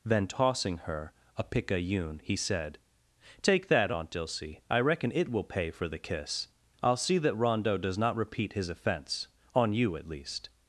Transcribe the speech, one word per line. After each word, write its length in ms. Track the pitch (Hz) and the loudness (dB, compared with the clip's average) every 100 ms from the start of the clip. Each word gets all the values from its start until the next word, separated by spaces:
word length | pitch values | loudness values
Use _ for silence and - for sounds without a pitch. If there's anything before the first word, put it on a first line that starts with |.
Then 240 | 110 110 95 | 4 2 2
tossing 500 | - 131 127 101 85 | 2 2 2 -2 -4
her 340 | - 78 78 _ _ - | -4 -6 -6 _ _ -8
a 60 | |
picayune, 760 | - 123 - 92 90 98 80 78 | -2 -4 0 -2 0 0 -2 -8
he 120 | - | -4
said, 440 | 98 - 92 78 - _ _ _ _ - - | -4 -2 -2 -4 -12 _ _ _ _ -20 0
"take 260 | - 190 - | 2 2 4
that, 240 | 143 98 | 4 4
Aunt 180 | 85 82 | 0 -4
Dilsey. 520 | 90 80 - 78 78 _ | -4 -4 -6 -10 -12 _
I 100 | 120 | 2
reckon 320 | 131 165 123 | 2 2 0
it 180 | 147 175 | 0 0
will 140 | 110 | 0
pay 280 | 87 98 82 | -2 -2 -4
for 160 | - 85 | -4 -6
the 100 | 80 | -4
kiss. 500 | - 82 73 - - _ _ _ | -6 -6 -4 -8 -8 _ _ _
I'll 140 | 123 123 | 0 2
see 220 | - 185 | 2 2
that 180 | 147 107 | 2 2
Rondeau 420 | 117 110 107 98 | 2 2 2 0
does 200 | 95 92 | 0 0
not 180 | 113 110 | 0 0
repeat 380 | 104 - 101 | -2 -2 -2
his 160 | 104 87 | -2 -4
offense, 580 | 85 113 82 - - - _ _ | -2 -2 -2 -4 -8 -8 _ _
on 180 | 127 113 | 2 2
you 240 | 107 117 78 | 2 0 -2
at 120 | 78 | -6
least." 420 | 76 - - - _ | -10 -8 -12 -14 _